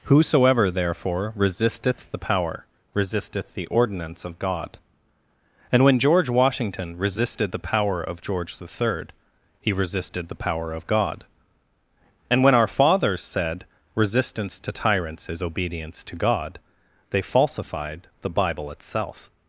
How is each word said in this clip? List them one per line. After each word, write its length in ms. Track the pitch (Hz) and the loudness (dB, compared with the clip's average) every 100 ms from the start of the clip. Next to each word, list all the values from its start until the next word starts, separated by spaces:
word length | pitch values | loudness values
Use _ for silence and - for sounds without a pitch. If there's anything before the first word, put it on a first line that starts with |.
"Whosoever 640 | - 143 160 143 127 123 98 | 6 4 6 4 4 4 2
therefore 600 | 90 87 85 95 87 107 | 2 -2 -2 -2 -2 -4
resisteth 760 | 110 98 90 113 - 127 123 - | 2 0 4 0 0 -2 -4 -8
the 60 | - | -10
power, 480 | - 98 82 - _ _ _ | -2 0 0 -6 _ _ _
resisteth 600 | 104 98 107 - 101 - | -2 0 -2 -4 -6 -6
the 140 | - 87 | -10 -2
ordinance 580 | 117 120 95 82 80 | 2 2 -2 -8 -8
of 140 | 90 82 | -12 -6
God." 400 | 95 87 - - _ _ _ _ _ _ _ _ _ | -4 -4 -6 -14 _ _ _ _ _ _ _ _ _
And 140 | 123 | 4
when 160 | 135 127 | 6 4
George 300 | 135 175 135 | 4 2 2
Washington 680 | 123 131 - 110 - 85 85 | 2 2 2 -4 -4 -10 -2
resisted 560 | 98 92 120 - 101 | 0 2 0 0 -2
the 60 | 90 | -4
power 440 | - 110 104 90 | -2 0 0 -2
of 200 | - 85 | -6 -8
George 360 | - 92 85 - | -4 -4 -4 -10
the 100 | 90 | -14
Third 440 | - 117 85 - _ _ _ _ _ | -4 -2 -2 -8 _ _ _ _ _
he 140 | - | -4
resisted 560 | 95 90 95 - 90 85 | -2 -2 -2 -4 -8 -8
the 120 | - | -6
power 300 | 92 82 82 | -4 -4 -4
of 140 | 80 - | -8 -2
God. 400 | 110 90 - - _ _ _ _ _ _ _ _ _ _ | 0 0 -6 -16 _ _ _ _ _ _ _ _ _ _
And 120 | 123 | 4
when 120 | 135 | 6
our 140 | 127 110 | 6 4
fathers 540 | - 143 190 131 92 | 4 4 4 0 -2
said, 440 | - 98 82 85 - _ _ | -2 -2 -2 -4 -12 _ _
"Resistance 640 | - 104 117 123 - 101 - | 0 2 2 0 -2 -4 -4
to 120 | - | -6
tyrants 560 | - 113 98 82 78 - | -2 0 0 -2 -8 -8
is 140 | 85 | -4
obedience 600 | 87 80 87 82 78 - | -4 -4 -4 -6 -10 -12
to 120 | - 87 | -12 -2
God," 440 | 107 104 76 - _ _ _ _ _ | 0 0 -4 -12 _ _ _ _ _
they 120 | 101 | -2
falsified 880 | - 127 147 - - 80 76 78 - _ | 2 2 2 -2 -6 -6 -6 -10 -16 _
the 80 | 92 | -4
bible 400 | 85 90 78 73 | 0 0 -2 -8
itself. 600 | 73 - 113 92 - - _ | -10 -6 -4 -4 -10 -20 _